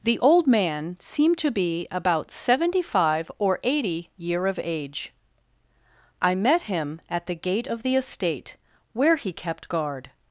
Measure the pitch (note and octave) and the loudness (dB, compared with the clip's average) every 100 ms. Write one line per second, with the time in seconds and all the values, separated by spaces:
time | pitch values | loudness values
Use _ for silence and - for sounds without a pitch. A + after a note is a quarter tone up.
0 | A#3 A#3 C4+ F4 D4 A3+ F3+ D3+ D#3+ F3+ | 0 4 6 6 6 4 2 -2 -6 -10
1 | - - D#4 E4+ D4+ A3 F3 E3 - F3+ | -8 2 2 4 0 0 0 -2 -4 -2
2 | F3+ D#3+ - - - C4 E4+ F4+ E4 G3 | 0 0 -2 -6 0 2 2 0 0 2
3 | D#3+ D#3 E3 - G3+ F#3 A#3 D4 A3+ E3 | 2 2 -4 -2 0 2 0 0 -2 -4
4 | F3 - E3+ F3 F#3+ F#3 - D#3+ C#3+ C#3+ | -8 -10 -4 0 0 -2 -4 -4 -6 -10
5 | - _ _ _ _ _ _ _ _ _ | -12 _ _ _ _ _ _ _ _ _
6 | _ _ F3+ F#3 A3 E4+ - F3+ D3 D#3+ | _ _ -2 2 2 2 0 -4 -4 -8
7 | _ F3 - E3+ F3+ G3+ - A3+ B3+ C4 | _ -6 -4 -6 -2 -4 -4 -4 0 0
8 | B3+ - F3+ C3+ - - _ _ _ G#3+ | -2 -4 -2 -4 -10 -20 _ _ _ 0
9 | D4 D#4+ F#3+ - F3+ D#3+ - E3+ D3+ C#3 | 2 2 -2 -6 -6 -8 -4 -4 -2 -6
10 | B2+ _ _ | -12 _ _